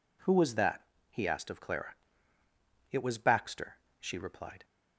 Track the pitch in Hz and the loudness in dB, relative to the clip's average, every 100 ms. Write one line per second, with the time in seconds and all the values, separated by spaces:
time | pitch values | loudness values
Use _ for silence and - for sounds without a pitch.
0 | _ _ - 190 151 110 98 - _ _ | _ _ 2 4 4 2 0 0 _ _
1 | _ - 90 76 - 90 - 85 - - | _ -4 -2 -2 -6 -12 -4 -6 -6 -16
2 | _ _ _ _ _ _ _ _ _ 139 | _ _ _ _ _ _ _ _ _ -4
3 | 123 113 131 113 - - - - _ _ | -4 2 4 4 0 -12 -12 -14 _ _
4 | - 92 90 - 87 - - _ _ | -10 -8 -8 -12 -14 -14 -20 _ _